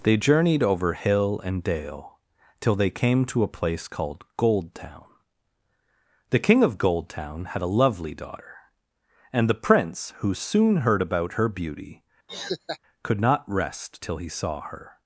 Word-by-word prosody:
They 110 0 +5
journeyed 150 +5 +4
over 90 -3 +1
hill 100 +2 0
and 90 -1 -4
dale 85 -7 -6 0.4
till 115 -3 +2
they 100 -1 +2
came 125 +7 +2
to 125 -3 0
a 100 - -4
place 85 -1 -3
called 75 0 -7
Goldtown. 105 -8 -2 1.3
The - - +4
King 220 +6 +6
of 225 - +2
Goldtown 85 0 -3
had - - -6
a 90 +2 -3
lovely 105 - +2
daughter, - - -14 0.8
and 115 -2 +2
the 115 - +3
prince, - - +2
who 100 - -1
soon 210 - +3
heard 110 - +2
about 90 -1 -2
her 110 +1 +1
beauty, 85 -8 -10 1.0
could 110 -3 -2
not 130 0 +2
rest 95 -2 -5
till - - -6
he - - -9
saw - - -5
her. - - -14
100 Hz, 150 wpm, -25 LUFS, 90-120 Hz, 1.3 s, King